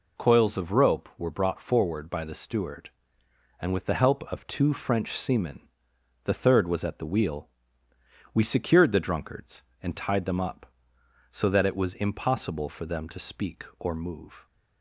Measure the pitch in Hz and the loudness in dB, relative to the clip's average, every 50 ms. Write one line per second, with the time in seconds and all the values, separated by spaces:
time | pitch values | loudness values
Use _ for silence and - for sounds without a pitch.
0 | _ _ _ - - 120 117 120 113 104 - 98 87 82 95 123 139 107 82 80 | _ _ _ 0 4 6 6 6 6 4 0 -4 -4 0 2 4 4 4 4 0
1 | _ - _ - 85 82 78 - 95 95 90 - - - 127 120 101 87 80 76 | _ -18 _ -6 -6 -6 -2 0 0 0 -2 -4 -4 0 2 2 2 2 -2 -8
2 | 76 85 - 82 80 78 78 - - - - 110 90 76 71 - _ - _ _ | -8 -6 -6 -6 -6 -6 -8 -10 -8 -6 -4 -4 -4 -4 -8 -12 _ -20 _ _
3 | _ _ _ _ _ _ _ _ _ _ _ _ - 90 92 92 - - 90 82 | _ _ _ _ _ _ _ _ _ _ _ _ -4 -2 -2 -2 0 -2 0 2
4 | 131 131 143 - - - - - - - - - 143 147 143 - - - 120 113 | 4 2 2 0 -4 -10 -10 -10 -8 -12 -2 0 2 0 0 -2 -2 0 0 0
5 | 107 - - - - - 131 113 90 76 67 - _ _ _ _ _ _ _ _ | 0 -4 -6 -6 -2 0 0 0 0 -4 -8 -12 _ _ _ _ _ _ _ _
6 | _ _ _ _ _ - 98 - - 127 131 117 90 85 87 82 - 80 - _ | _ _ _ _ _ -4 -4 2 4 4 6 6 4 2 -2 -2 -2 -6 -6 _
7 | 82 80 90 107 110 82 73 73 - _ _ _ _ _ _ _ _ _ _ _ | -6 -2 0 0 0 0 -2 -8 -12 _ _ _ _ _ _ _ _ _ _ _
8 | _ _ _ - _ _ _ 113 110 - - 127 - - 165 180 175 123 98 95 | _ _ _ -20 _ _ _ 0 2 2 0 -2 2 6 6 6 6 6 4 0
9 | - - 87 76 - - - - - - - - _ _ _ _ - 92 87 - | 0 0 -4 -4 -4 -10 -14 -14 -14 -16 -18 -20 _ _ _ _ -8 -8 -6 -6
10 | - - 101 98 90 95 90 90 92 87 - _ - _ _ _ _ _ _ _ | -4 -2 -2 0 0 -2 -2 -2 -2 -4 -8 _ -20 _ _ _ _ _ _ _
11 | _ _ _ _ _ _ _ - - 98 95 101 92 98 - 98 95 90 - - | _ _ _ _ _ _ _ -2 0 2 4 4 4 2 0 0 -2 -2 -2 -2
12 | 104 101 98 - - 131 131 120 - - 85 76 76 73 - - 85 80 85 80 | -4 -4 -4 -2 -2 -2 0 0 -2 -6 -6 -6 -6 -8 -6 -10 -6 -6 -4 -6
13 | 80 80 - 85 - - - - 104 87 - _ - - _ _ - 87 82 82 | -6 -8 -10 -10 -10 -10 -6 -6 -6 -6 -6 _ -18 -20 _ _ -6 -4 -4 -4
14 | 82 87 82 73 80 80 - - - _ _ _ _ _ _ _ | -6 -8 -8 -10 -14 -18 -20 -20 -20 _ _ _ _ _ _ _